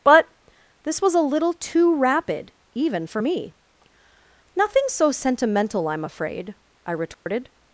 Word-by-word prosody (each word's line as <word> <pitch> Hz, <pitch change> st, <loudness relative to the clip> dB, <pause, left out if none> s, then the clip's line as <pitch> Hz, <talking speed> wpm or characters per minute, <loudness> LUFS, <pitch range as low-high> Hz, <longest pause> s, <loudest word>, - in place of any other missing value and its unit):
But 310 Hz, +3 st, +9 dB, 0.6 s
this 310 Hz, +4 st, 0 dB
was 390 Hz, -2 st, +4 dB
a 345 Hz, -, +5 dB
little 310 Hz, +3 st, +1 dB
too 340 Hz, 0 st, +2 dB
rapid, 280 Hz, +4 st, 0 dB, 0.2 s
even 255 Hz, -, -2 dB
for 215 Hz, +7 st, -5 dB
me. 320 Hz, -, -3 dB, 1.0 s
"Nothing 420 Hz, +6 st, +3 dB
so 315 Hz, -, +3 dB
sentimental, 215 Hz, -, 0 dB
I'm 155 Hz, 0 st, -4 dB
afraid," 155 Hz, +6 st, -8 dB, 0.3 s
I 175 Hz, -, -7 dB
retorted. 175 Hz, +8 st, -6 dB
275 Hz, 130 wpm, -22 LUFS, 205-330 Hz, 1.0 s, But